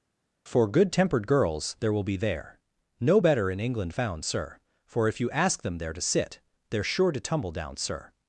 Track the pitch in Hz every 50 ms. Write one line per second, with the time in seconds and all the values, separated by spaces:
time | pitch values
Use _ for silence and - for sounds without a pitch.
0 | _ _ _ _ _ _ _ _ _ - - 127 113 104 104 160 208 180 - 175
1 | 190 180 151 120 101 - 143 139 113 82 78 78 - - - _ 117 110 107 104
2 | 98 104 98 92 107 107 87 73 - - - _ _ _ _ _ _ _ _ _
3 | 117 135 185 220 170 165 147 120 98 92 92 95 110 123 127 110 92 85 - -
4 | 123 107 87 80 - - - 107 78 - - _ _ _ _ _ _ _ - 123
5 | 110 110 - - 123 117 - 139 175 190 - - - 98 85 82 82 80 80 80
6 | - - - 165 95 - - _ _ _ _ _ _ _ - 107 101 - - -
7 | 185 185 151 120 - - 165 156 107 87 80 87 78 69 65 - - - 85 71
8 | - - _ _ _